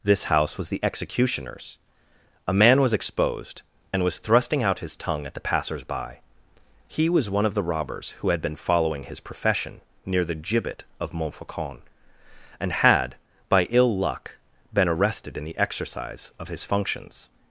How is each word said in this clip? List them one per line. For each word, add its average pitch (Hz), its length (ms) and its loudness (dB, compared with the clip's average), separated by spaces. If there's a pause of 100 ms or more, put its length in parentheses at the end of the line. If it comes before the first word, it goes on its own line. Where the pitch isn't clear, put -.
This 101 220 4
house 76 320 2
was 87 120 -6
the - 120 -2
executioner's. - 960 -2 (720)
A 95 60 0
man 117 280 8
was 123 120 4
exposed, 69 680 -2 (320)
and 92 100 0
was 90 140 0
thrusting 123 460 2
out 98 160 0
his - 160 -8
tongue 76 320 -4
at - 80 -12
the - 120 -6
passers 76 360 -2
by; 60 380 -8 (680)
he 160 200 0
was 160 220 2
one 101 160 2
of 104 80 0
the 104 80 0
robbers 78 560 -4
who 101 120 0
had 85 120 2
been 78 140 -2
following 80 480 0
his - 160 -10
profession - 640 -4 (200)
near 92 220 2
the 82 80 -4
gibbet 80 520 -4 (140)
of - 140 -6
Montfaucon, 78 680 -6 (760)
and 92 120 -2
had 76 440 4 (320)
by 92 180 4
ill 120 300 4
luck 90 440 -4 (340)
been 95 160 4
arrested 85 480 0
in 76 60 -6
the 80 120 -8
exercise - 840 -4
of 73 80 -10
his 82 160 -6
functions. - 680 -4 (220)